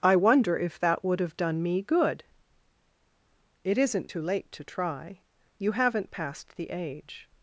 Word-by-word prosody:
I 185 +1 +8
wonder 215 0 +6
if 175 -1 -4
that 170 0 +2
would 185 0 +1
have 175 -3 -3
done 165 -1 -1
me 175 +2 0
good?"" 325 - +2 1.4
It 195 +2 +1
isn't 260 -8 +1
too 170 - -6
late 190 +5 -3
to 150 - -11
try. 175 +3 -6 0.4
You 210 +2 0
haven't 235 -4 +1
passed 155 -5 -8
the 170 - -7
age." 155 -5 -8
180 Hz, 160 wpm, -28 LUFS, 170-200 Hz, 1.4 s, I